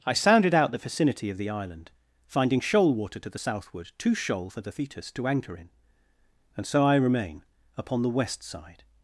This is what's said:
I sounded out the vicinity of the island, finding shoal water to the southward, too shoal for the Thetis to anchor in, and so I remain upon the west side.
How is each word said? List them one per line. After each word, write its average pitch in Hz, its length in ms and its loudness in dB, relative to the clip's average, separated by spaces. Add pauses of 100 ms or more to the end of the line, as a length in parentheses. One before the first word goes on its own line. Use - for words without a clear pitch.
I 127 80 0
sounded 202 400 6
out 147 180 4
the 143 60 -6
vicinity 127 520 0
of 95 80 -6
the 101 120 -4
island, 95 420 -8 (340)
finding 131 340 2
shoal 185 340 4
water 107 260 -4
to 107 100 -10
the - 100 -10
southward, 98 600 -8
too 233 160 0
shoal 95 360 -4
for 101 140 -12
the 101 100 -10
Thetis - 440 -10
to 123 140 -4
anchor 131 300 -2
in, 85 140 -20 (880)
and 104 80 -8
so 143 200 2
I 143 100 4
remain 123 480 0 (340)
upon 120 260 -4
the 120 60 0
west 120 340 -4
side. - 420 -16 (180)